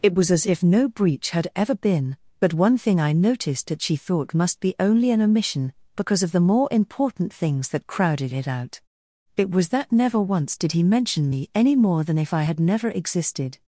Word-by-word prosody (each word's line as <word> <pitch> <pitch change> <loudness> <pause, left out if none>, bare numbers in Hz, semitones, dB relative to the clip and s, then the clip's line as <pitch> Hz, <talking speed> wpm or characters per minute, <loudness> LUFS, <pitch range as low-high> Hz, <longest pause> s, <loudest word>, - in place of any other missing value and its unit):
It 200 -3 +4
was 185 -1 +3
as 165 -3 +3
if 180 -2 0
no 215 +10 +5
breach 190 - -1
had 170 +1 -2
ever 205 +8 0
been, 155 -11 -1 0.2
but 185 -4 +2
one 200 +10 +4
thing 205 -8 +1
I 150 0 +1
noticed 170 - 0
that 160 -1 -6
she 160 -3 0
thought 165 0 -4
must 175 +5 0
be 190 0 -1
only 230 +6 +3
an 225 -2 +2
omission, 210 -12 +1 0.2
because 205 -2 0
of 180 -3 -2
the 180 - +2
more 225 +11 +3
important 215 -3 -1
things 140 -5 -3
that 150 - -5
crowded 150 -9 -1
it 135 +1 -5
out. 125 -1 -7 0.6
It 195 -1 0
was 180 -2 +1
that 260 -1 -2
never 235 -1 +3
once 190 -8 -1
did 165 -3 -2
he 170 0 +1
mention 195 - +2
me 135 +2 -4
any 245 +7 +4
more 185 - +3
than 155 0 -1
if 155 +1 -3
I 160 -2 0
had 165 +2 -2
never 220 +7 +1
existed. 160 -8 -4
180 Hz, 215 wpm, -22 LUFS, 155-215 Hz, 0.6 s, no